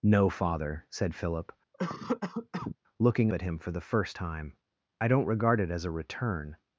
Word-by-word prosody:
"No, 100 -2 +8
father," 80 -4 -2
said - - -1
Philip, 85 -1 -4 1.5
looking 120 -1 +6
at - - -1
him 90 -3 -3
for 80 +2 -7
the 85 0 -4
first - - 0
time; 80 -4 -7 0.4
"I 115 - +3
don't 130 +3 +5
regard 115 0 +4
it 95 - 0
as 85 0 -3
a 90 - -2
return. 80 -2 -4
90 Hz, 160 wpm, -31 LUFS, 80-110 Hz, 1.5 s, No